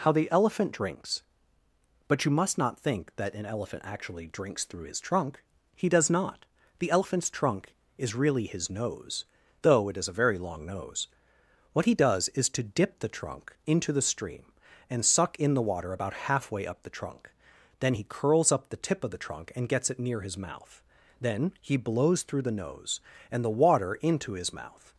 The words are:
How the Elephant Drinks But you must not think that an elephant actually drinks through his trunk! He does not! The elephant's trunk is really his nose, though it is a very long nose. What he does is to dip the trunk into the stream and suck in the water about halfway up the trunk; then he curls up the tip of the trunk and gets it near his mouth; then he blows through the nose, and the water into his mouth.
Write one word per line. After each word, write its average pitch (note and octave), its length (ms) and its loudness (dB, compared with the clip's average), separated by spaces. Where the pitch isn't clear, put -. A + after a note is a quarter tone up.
How D#3 100 4
the D#3 200 2
Elephant G#3 400 2
Drinks - 500 -6
But C#3+ 180 0
you D3 60 4
must E3 260 2
not C3 220 0
think - 380 -4
that G2+ 180 -4
an G#2 100 -8
elephant G#2 400 -6
actually F#2+ 400 -10
drinks F#2+ 400 -8
through E2+ 200 -12
his - 140 -8
trunk! E3 440 0
He F3+ 140 0
does E3 200 4
not! - 380 0
The F3 100 -2
elephant's F3+ 400 2
trunk - 460 -2
is A2+ 160 -2
really C3 320 2
his E2+ 200 -6
nose, - 580 -6
though A#2 280 6
it F#2 80 -6
is F2+ 100 -4
a F2+ 120 -6
very A2+ 200 4
long E2+ 260 -8
nose. E2+ 420 -8
What E3 120 2
he A#3+ 80 4
does A#2 360 4
is - 200 0
to - 140 -4
dip A2 340 0
the - 160 -8
trunk - 420 -12
into D#3+ 260 2
the C#3+ 80 2
stream - 520 -6
and A#2+ 160 -2
suck - 340 2
in D3 140 4
the B2 140 4
water F2+ 260 -2
about F#2+ 320 -6
halfway A2+ 400 -2
up F2 160 -10
the - 160 -14
trunk; - 320 -12
then C3 140 2
he A#2+ 240 -6
curls D#3 380 4
up - 160 -2
the - 100 -10
tip - 240 -4
of G#2 80 -6
the F2+ 120 -10
trunk D#2+ 300 -12
and B2 140 -4
gets B2+ 220 0
it B2+ 100 -6
near B2 220 -2
his F#2+ 160 -8
mouth; - 440 -12
then A#2+ 400 0
he - 160 0
blows B2+ 460 2
through C#3 220 -4
the A2+ 160 -2
nose, C2+ 420 -8
and A#2+ 140 -2
the A2 140 0
water A#2+ 380 6
into D3+ 360 0
his F2+ 220 -6
mouth. - 340 -16